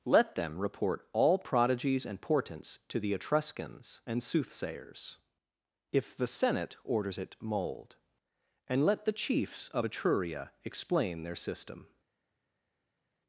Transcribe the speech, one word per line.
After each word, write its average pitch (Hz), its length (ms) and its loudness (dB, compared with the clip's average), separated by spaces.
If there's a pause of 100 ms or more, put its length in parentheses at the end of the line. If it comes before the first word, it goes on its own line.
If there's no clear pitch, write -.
Let 202 320 4
them 80 220 -2
report 95 560 0
all 143 240 6
prodigies 127 680 2
and 98 140 -6
portents - 680 -2
to - 120 -2
the 101 140 2
Etruscans - 920 -2
and 120 180 0
soothsayers, - 920 -4 (760)
if - 260 0
the 127 100 0
senate 123 560 0
orders 101 360 0
it; 90 200 -8
mold 87 580 -4 (720)
and 135 180 2
let 208 200 0
the 220 60 2
chiefs - 580 -2
of 117 160 0
Etruria 90 680 0 (120)
explain 101 600 0
their 85 120 -4
system. - 600 -6 (1300)